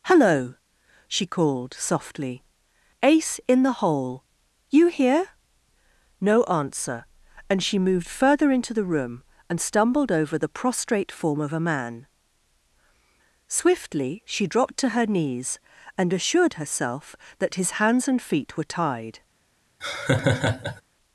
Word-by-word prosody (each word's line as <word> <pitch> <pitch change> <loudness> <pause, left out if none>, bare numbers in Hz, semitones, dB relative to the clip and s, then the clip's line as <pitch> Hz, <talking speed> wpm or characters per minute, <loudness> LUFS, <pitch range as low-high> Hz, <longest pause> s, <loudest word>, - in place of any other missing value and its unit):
"Hello!" 165 - +5 0.5
she 200 - -1
called, 140 -8 -1
softly. 135 -5 -4 0.6
"Ace 315 +4 +4
In 255 +1 +6
The 260 -3 0
Hole! 130 -4 -1 0.5
You 310 +5 +7
here?" 305 +3 +2 0.9
No 215 +5 +5
answer, 140 -8 -3 0.4
and 195 -1 +2
she 205 +4 +1
moved 185 -2 +1
further 285 +2 +4
into 250 -2 0
the 220 -3 -1
room 130 -8 -4 0.3
and 175 -1 -3
stumbled 240 - +2
over 155 -2 0
the 155 0 -5
prostrate 235 -4 -1
form 150 -3 -2
of 150 - -4
a 165 - -3
man. 135 -7 -4 1.4
Swiftly 185 - 0
she 205 - -2
dropped 260 +5 0
to 260 -4 0
her 240 -1 +3
knees 145 - -2 0.4
and 185 -1 +1
assured 320 - +3
herself 145 -4 -5 0.2
that 185 - -2
his 185 -1 0
hands 230 +5 +2
and 255 -3 +1
feet 280 -4 -4
were 160 -3 -5
tied. 125 - -4
185 Hz, 125 wpm, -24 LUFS, -, 1.4 s, You